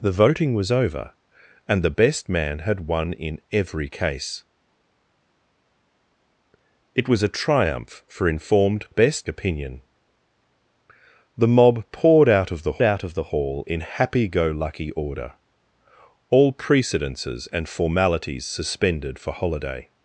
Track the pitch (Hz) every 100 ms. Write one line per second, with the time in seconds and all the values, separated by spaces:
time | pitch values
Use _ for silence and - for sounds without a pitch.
0 | 104 92 110 156 156 113 95 123 113 69
1 | 53 _ _ _ - _ - 95 82 76
2 | 120 156 - 87 73 76 82 98 78 82
3 | 82 - 78 76 _ 107 90 80 71 -
4 | 87 67 - - _ _ _ _ _ _
5 | _ _ _ _ _ _ _ _ _ _
6 | _ _ _ _ _ _ _ _ _ 127
7 | 127 113 101 - - 143 87 64 - -
8 | _ - 87 80 - 104 98 104 - -
9 | 120 156 - - 98 76 67 64 _ _
10 | _ _ _ _ _ _ _ _ _ _
11 | _ _ _ - 117 120 123 117 - -
12 | 165 160 135 101 90 82 78 - 117 101
13 | 92 82 76 76 69 69 - 82 78 -
14 | 131 127 104 87 80 78 76 - 78 78
15 | 73 65 62 - _ _ _ _ _ _
16 | - _ _ 127 139 - - 139 120 80
17 | 71 64 67 60 - 87 80 - 85 85
18 | 92 82 - 65 - - 85 - 98 78
19 | 69 67 - - 90 78 69 65 - _